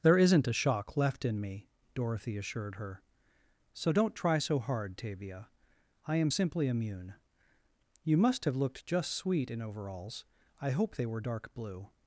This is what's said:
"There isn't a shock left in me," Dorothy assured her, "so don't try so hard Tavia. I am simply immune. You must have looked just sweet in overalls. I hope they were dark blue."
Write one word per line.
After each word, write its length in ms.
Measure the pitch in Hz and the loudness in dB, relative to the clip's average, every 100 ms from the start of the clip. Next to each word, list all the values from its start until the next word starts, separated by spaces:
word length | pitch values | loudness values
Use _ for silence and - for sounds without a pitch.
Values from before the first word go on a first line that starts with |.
"There 140 | 160 185 | 8 8
isn't 300 | 185 180 123 | 8 6 4
a 60 | |
shock 440 | 117 143 110 - - | 0 2 0 -2 0
left 280 | 139 - | 0 0
in 140 | 123 107 | -2 -2
me," 300 | 101 98 - _ _ | -4 -8 -12 _ _
Dorothy 420 | - 117 113 - | -4 -2 -4 -4
assured 400 | 104 98 117 104 | -6 -6 -6 -8
her, 280 | 98 101 95 _ _ _ _ _ _ _ | -8 -10 -10 _ _ _ _ _ _ _
"so 220 | - 170 | -4 0
don't 220 | 160 220 | 2 2
try 240 | - 175 160 | 2 2 2
so 180 | - 147 | 2 0
hard 400 | 113 120 104 92 | 0 -2 -4 -6
Tavia. 520 | 110 95 98 92 104 _ _ _ _ _ | -8 -8 -10 -12 -16 _ _ _ _ _
I 100 | - | -2
am 160 | 160 156 | 2 2
simply 400 | - 180 170 139 | 2 0 2 0
immune. 460 | 117 110 95 90 - _ _ _ _ _ _ _ _ | 0 -2 -6 -12 -16 _ _ _ _ _ _ _ _
You 140 | 156 156 | 2 4
must 280 | 240 247 | 4 2
have 100 | 151 | -2
looked 320 | 131 135 - - | 0 -2 -4 -4
just 260 | 175 160 | -4 -2
sweet 380 | - 185 180 127 | -6 -2 -2 -2
in 100 | 117 | -6
overalls. 600 | 110 104 98 92 98 - - _ _ _ | -8 -8 -8 -8 -10 -14 -18 _ _ _
I 100 | 139 | -4
hope 240 | 135 214 | 0 -2
they 100 | - | -2
were 160 | 117 113 | -4 -4
dark 320 | 110 113 - - | -4 -6 -8 -10
blue." 340 | 110 92 101 _ | -10 -10 -12 _